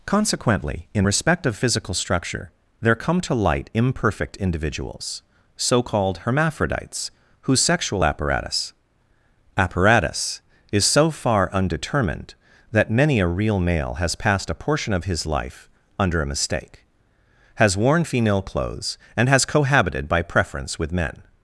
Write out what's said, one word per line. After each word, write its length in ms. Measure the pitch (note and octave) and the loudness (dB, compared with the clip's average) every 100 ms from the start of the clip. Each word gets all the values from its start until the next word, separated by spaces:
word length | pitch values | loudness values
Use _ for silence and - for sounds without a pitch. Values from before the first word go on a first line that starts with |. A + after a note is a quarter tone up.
Consequently 800 | - G3+ G#3 - - G2 D2 E2 - | 0 0 0 0 0 0 -2 -8 -4
in 140 | G#2+ | 0
respect 400 | G2 - - F3 | 2 2 0 0
of 120 | C#3 G#2 | -2 0
physical 380 | B2 A2 - | -2 -2 -4
structure, 560 | F#2 - F2+ - - - _ _ _ | -6 -2 -2 -2 -10 -12 _ _ _
there 140 | A2+ | 2
come 260 | A#2 - F3 | 2 2 0
to 140 | - | 0
light 360 | C3 F#2 C#2 C2+ | 2 2 0 -2
imperfect 640 | A2+ B2+ - A2 - E2+ - | 0 0 2 -2 -2 -8 -2
individuals, 880 | F#2+ E2 D2+ C#2 B1 - - - _ _ _ - | -2 -2 -4 -4 -10 -10 -12 -12 _ _ _ -6
so 260 | - B2 | 0 2
called 360 | B2 G#2+ F#2+ F#2 | 2 0 0 -2
hermaphrodites, 920 | - C3+ D#3+ - D#2 - - - - _ _ _ | -2 0 -2 -2 -4 -4 -6 -10 -10 _ _ _
whose 180 | - B2+ | 0 2
sexual 440 | - E3+ - G2+ | 2 0 0 0
apparatus 720 | D#2 C#2+ D2 B1+ - - - _ _ _ _ _ _ _ _ - | 0 0 -2 -2 -2 -6 -8 _ _ _ _ _ _ _ _ -2
apparatus 840 | F2+ F2 G2 A2+ E2 - - - _ _ _ | 0 4 4 4 2 -4 -8 -10 _ _ _
is 140 | G2+ | 0
so 240 | - C#3+ D#3+ | 2 4 2
far 400 | D3 B2+ G#2+ F#2 | 0 0 2 2
undetermined 840 | F#2+ F#2 D#2 - D3 G2 - - - _ _ _ | 0 -2 -2 -2 -2 -2 -4 -12 -20 _ _ _
that 200 | G#2+ - | 0 2
many 280 | A2+ D#3 A#2+ | 2 4 4
a 80 | F2 | 2
real 320 | F2 G#2+ G2+ | 2 0 2
male 360 | F2 E2 C2 | 2 0 -2
has 220 | C2+ E2+ - | -2 -4 0
passed 340 | A2 G2 - | 0 0 -2
a 40 | |
portion 380 | D#2 - D3+ - | -6 -2 -2 0
of 120 | F#2 | -2
his 200 | G2 E2 | -2 -4
life 420 | D#2+ D2 B1 - - _ _ - | -2 -4 -4 -14 -20 _ _ -2
under 220 | G2 E2 | 0 0
a 60 | C#2+ | -2
mistake, 560 | D2 - D2+ - - _ _ _ _ _ _ _ | -4 -4 -6 -8 -20 _ _ _ _ _ _ _
has 220 | - A2 F#2+ | 2 2 4
worn 280 | B2 E3 | 2 2
female 400 | D#3+ B2+ A2+ G2 | 0 0 2 2
clothes, 560 | - - A#1+ - - - - | 0 -6 -4 -6 -10 -12 -6
and 140 | - B2 | 0 4
has 160 | C3+ | 4
cohabited 640 | - D3+ C3+ C#3 F2+ C2+ D2 | 4 2 4 2 2 -2 0
by 120 | E2+ | -2
preference 560 | F2 A#2 - C#2 C2+ - | 2 0 0 -6 -10 -6
with 140 | D#2+ | -2
men. 340 | F2+ D#2 - - _ | -2 -2 -6 -20 _